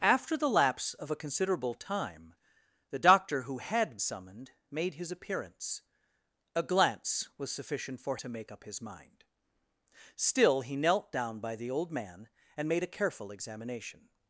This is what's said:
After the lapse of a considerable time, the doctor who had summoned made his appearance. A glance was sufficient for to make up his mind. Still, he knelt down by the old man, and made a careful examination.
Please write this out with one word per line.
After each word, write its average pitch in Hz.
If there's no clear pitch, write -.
After 254
the 285
lapse 147
of 143
a 151
considerable 147
time, 87
the 139
doctor 156
who 127
had 202
summoned 101
made 160
his 160
appearance. 170
A 165
glance 156
was 139
sufficient 135
for 135
to 127
make 113
up 104
his 104
mind. 87
Still, 151
he 135
knelt 165
down 113
by 113
the 117
old 160
man, 104
and 151
made 170
a 180
careful 170
examination. 110